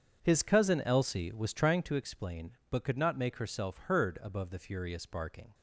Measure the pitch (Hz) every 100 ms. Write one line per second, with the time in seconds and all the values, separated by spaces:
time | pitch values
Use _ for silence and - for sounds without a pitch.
0 | _ _ - 160 - 208 196 165 - 131
1 | 131 98 85 110 110 - 151 175 - 143
2 | - - 92 85 82 - _ 127 - 127
3 | 165 131 127 - 113 - 95 - - 180
4 | 104 80 87 98 90 90 - 95 90 85
5 | - 87 80 - 110 -